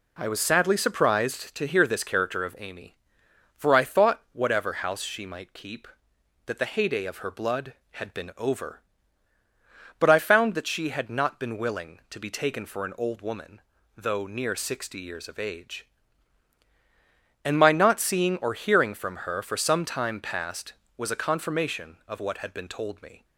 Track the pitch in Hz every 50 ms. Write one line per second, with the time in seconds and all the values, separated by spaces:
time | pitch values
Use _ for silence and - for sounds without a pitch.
0 | _ _ _ - - 110 110 - - - 156 175 175 185 202 196 - 233 - -
1 | 160 123 107 107 113 135 - - - - _ - 156 143 160 185 170 117 110 101
2 | - - - 95 92 - - 92 90 90 - - 104 95 90 87 87 - _ _
3 | _ _ _ _ _ _ _ _ _ _ _ _ - 147 139 131 127 - - 190
4 | 202 226 - - _ _ _ 120 123 120 113 107 98 98 85 - - 92 98 -
5 | - - - - 101 92 87 90 92 _ _ - - 98 107 123 - - _ _
6 | _ _ _ _ _ _ _ _ _ - 113 - 127 - - 214 214 190 139 107
7 | 95 92 92 - - 95 95 - 110 113 120 135 139 135 - _ _ _ - -
8 | 107 104 _ - 87 90 - - 113 131 131 - 87 76 - - _ _ _ _
9 | _ _ _ _ _ _ _ _ _ _ _ _ _ _ _ - - - _ _
10 | 160 156 156 156 - - 214 220 233 226 180 156 151 - - - 160 151 - 143
11 | 127 107 113 127 139 143 - _ 131 120 113 104 113 120 107 92 85 80 82 -
12 | _ _ - 107 107 104 - - 143 143 - 117 104 - - 98 98 95 - -
13 | 120 120 117 104 101 107 113 101 - - 104 - _ _ _ _ _ _ _ -
14 | 104 117 104 101 98 98 104 120 127 117 101 - - - 131 - - - - 98
15 | 90 87 85 82 - - - - 107 107 87 85 90 - - - - _ _ _
16 | _ _ _ _ _ _ _ _ _ _ _ _ _ _ _ _ _ _ _ _
17 | _ _ _ _ _ _ _ _ _ 143 147 156 156 156 156 160 185 226 220 -
18 | - - 196 180 180 180 185 - - 117 113 - - 214 214 180 135 104 101 -
19 | - 95 92 - - - 87 95 - - 107 - - - 156 170 170 - - 135
20 | 120 117 110 104 - - - 90 82 85 - - - - - _ _ _ _ -
21 | 120 110 113 - - - 156 165 - 165 156 160 165 143 - - 85 80 82 _
22 | _ - 107 - 101 98 95 - - 98 _ 95 90 90 - - 113 104 101 -
23 | - 80 87 - _ _ _